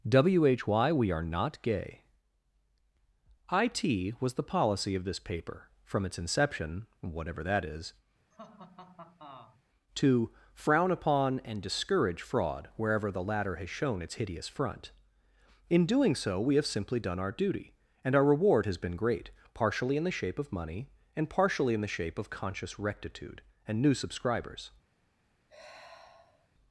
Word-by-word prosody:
WHY 135 - +5
WE 120 - +3
ARE 80 -2 -1
NOT 85 0 -3
GAY. - - -3 1.5
I - - +4
T 95 +5 -1
was 130 -1 -1
the 155 - -2
policy 105 - +1
of 95 - -3
this 95 -2 -4
paper, 85 -1 -9
from 105 -3 -2
its 95 - -7
inception, 95 - -1
whatever 80 -2 -8
that 100 +2 +1
is, 80 0 -9 2.0
to 125 -6 +4 0.2
frown 165 +4 +4
upon 140 -6 +2
and 110 -5 -9
discourage - - +1
fraud - - -2
wherever 110 -1 0
the 90 -1 -5
latter 100 -3 -2
has 95 -2 -10
shown 130 - -2
its - - -9
hideous - - -6
front. - - -5 0.8
In 175 0 +6
doing 240 - +4
so, 100 -5 -2
we 140 +6 +3
have 150 - +4
simply 110 +3 -2
done 95 -3 -4
our 95 +1 -3
duty, 190 -2 -2 0.3
and 130 +1 +1
our 140 0 +8
reward 145 - +6
has 95 -4 -2
been 85 0 -6
great, - - -1 0.2
partially 130 +4 +1
in 155 - 0
the 185 - +1
shape 90 - -4
of 145 0 -5
money, 95 - -7 0.2
and 155 -1 -2
partially 190 -10 +3
in 110 - 0
the 105 - -2
shape 85 -4 -5
of - - -6
conscious - - -7
rectitude - - -7 0.3
and 110 +1 -2
new 145 -1 +6
subscribers. 105 - -4
110 Hz, 145 wpm, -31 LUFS, 95-145 Hz, 2.0 s, our